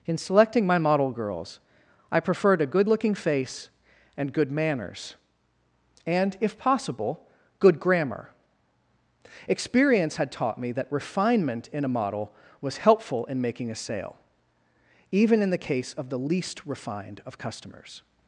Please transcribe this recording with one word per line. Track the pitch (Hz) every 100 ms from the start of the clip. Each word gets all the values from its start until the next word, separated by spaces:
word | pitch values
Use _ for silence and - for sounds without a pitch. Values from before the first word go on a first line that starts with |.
In | - 165
selecting | - 190 220 247
my | 185 180
model | 156 151 135
girls, | 113 107 87 87 - _ _ _ _ _
I | 165
preferred | - 170 202 185
a |
good | 143 180 202
looking | 220 220
face | 202 170 143 131 - - _ _ _ _ -
and | 139
good | 151 139
manners, | 147 160 135 90 - - - _ _ _ _ _ _ _ _ -
and, | 175 196 190
if | 208 -
possible, | 254 262 - 127 107 160 _ _ _ _
good | 196 147
grammar. | 180 180 143 98 - _ _ _ _ _ _ _ _ _ - - -
Experience | - - 247 277 226 156
had | - 139
taught | - 123 113
me | 123
that | 123 127
refinement | 143 - - 208 240 147 117 -
in | 151
a | 139
model | 120 101 104 104 _ - _
was | 139 -
helpful | 214 220 - 123 117
in | 131
making | 120 - 120
a | 110
sale, | - 107 90 - _ _ _ _ _ _ _ _ _
even | 190 220 226
in | 196
the | 180
case | - 131 123
of | - 127
the | 131
least | 139 185 - - 151
refined | 131 - 104 101 101 -
of | -
customers. | 120 - - - - - _ _